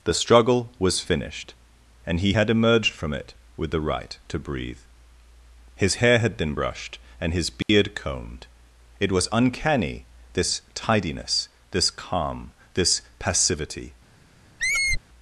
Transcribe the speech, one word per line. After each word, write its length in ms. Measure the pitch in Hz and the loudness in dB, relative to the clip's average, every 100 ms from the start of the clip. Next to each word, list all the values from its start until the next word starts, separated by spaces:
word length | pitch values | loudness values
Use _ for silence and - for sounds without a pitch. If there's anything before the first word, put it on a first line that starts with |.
The 100 | - | -2
struggle 560 | 82 - 117 117 123 117 - | -2 6 6 6 2 -2 0
was 200 | 92 - | 0 0
finished, 540 | - 73 55 - - - - _ _ - - | 0 -2 -2 -12 -16 -20 -20 _ _ -14 -4
and 140 | 87 | 0
he 120 | 101 | 2
had 200 | 104 107 | 2 2
emerged 420 | 113 113 117 107 | 4 4 4 2
from 200 | - 80 | -4 -8
it 220 | 69 - - - - | -8 -10 -20 -20 -8
with 160 | 80 | -4
the 80 | 80 | -2
right 360 | 76 62 - - - | -2 -4 -8 -20 -10
to 100 | 80 | -8
breathe. 400 | 69 67 62 60 - - - - - - - - - | -6 -8 -8 -12 -20 -20 -20 -20 -20 -20 -20 -20 -20
His 200 | - 98 | -2 0
hair 240 | - 120 120 | 4 4 6
had 180 | 113 - | 4 0
been 180 | 78 | -2
brushed, 460 | 71 64 - - - - - | 0 -4 -4 -14 -16 -20 -6
and 120 | 85 | -2
his 160 | 87 78 | -2 -2
beard 460 | - - 104 101 | -4 2 4 2
combed. 520 | - 76 64 57 60 - - - - - - | -4 -8 -8 -10 -16 -20 -20 -20 -20 -20 -4
It 140 | 98 | 0
was 160 | 92 - | 2 2
uncanny, 760 | 113 123 123 156 143 76 60 - - - | 2 2 0 0 0 0 -6 -14 -20 -6
this 300 | - 87 - _ | -2 -2 -4 _
tidiness, 720 | - - 110 90 65 - - - _ _ | -8 0 0 0 -6 -4 -4 -6 _ _
this 200 | 92 - | -2 -2
calm, 600 | - - 170 71 62 60 _ - | -4 -4 -2 -2 -6 -14 _ -8
this 300 | - 87 - - - | -2 0 -2 -6 -6
passivity. 760 | - 87 - 80 76 71 62 - - - - - - - - 1077 1077 1047 - - | -2 0 0 -2 -6 -10 -14 -18 -20 -20 -20 -20 -20 -8 -4 -2 0 -2 -4 -20